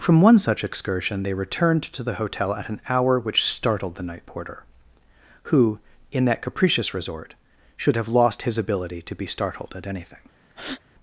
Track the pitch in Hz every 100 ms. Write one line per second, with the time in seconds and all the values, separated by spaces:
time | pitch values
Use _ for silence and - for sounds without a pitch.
0 | - 160 202 233 - 104 101 - - 92
1 | - 98 98 95 95 - 170 160 - -
2 | 120 98 107 - 98 107 - 107 - 127
3 | 127 127 110 - - - 123 104 95 85
4 | 90 85 - 90 85 - - - _ _
5 | _ _ _ _ - 147 113 107 _ -
6 | - 131 127 113 - - 180 - 104 92
7 | 85 80 - - _ _ _ - - 117
8 | 110 120 120 - 127 110 98 98 90 87
9 | - 95 98 - 98 - - 95 95 95
10 | - - _ _ _ - - 262 _ _